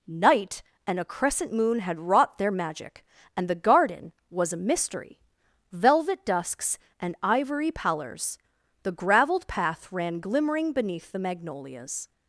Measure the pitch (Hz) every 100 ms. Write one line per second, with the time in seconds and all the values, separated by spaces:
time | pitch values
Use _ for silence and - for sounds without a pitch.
0 | - 165 202 202 190 - - _ - 180
1 | 170 - 277 - 269 226 226 233 185 165
2 | 170 208 277 - 202 185 165 160 - -
3 | _ _ - - 180 170 208 302 277 170
4 | 165 _ _ 175 170 170 190 349 - -
5 | - - _ _ _ _ _ 175 240 311
6 | 320 381 - 180 170 - - - _ _
7 | 180 170 190 247 269 294 311 320 185 156
8 | 131 160 - - _ _ _ _ 196 175
9 | 180 208 285 359 - - 165 170 - 185
10 | 170 170 190 262 302 311 320 269 208 170
11 | - 185 185 175 170 139 135 127 131 -
12 | - _